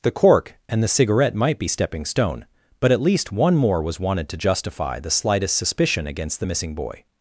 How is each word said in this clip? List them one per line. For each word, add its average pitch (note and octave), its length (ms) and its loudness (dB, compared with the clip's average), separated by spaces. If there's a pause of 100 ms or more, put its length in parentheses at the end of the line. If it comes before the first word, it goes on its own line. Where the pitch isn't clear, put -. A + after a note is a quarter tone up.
The - 80 2
cork - 440 4 (120)
and A2+ 140 0
the A2+ 60 2
cigarette A#2+ 480 2
might B2+ 240 0
be F2+ 80 -4
stepping E2 400 -4
stone, E2 400 -2 (340)
but B2+ 120 4
at A#2 100 2
least E3+ 320 0
one D#3+ 220 4
more G2+ 260 2
was D#2+ 180 -4
wanted F#2 300 -2
to D#2+ 80 -6
justify D#2 600 -2
the D2 120 -10
slightest G2+ 460 0
suspicion - 500 -2
against D2+ 340 -6
the F#2+ 60 -4
missing E2+ 320 -4
boy. C2+ 280 -8 (180)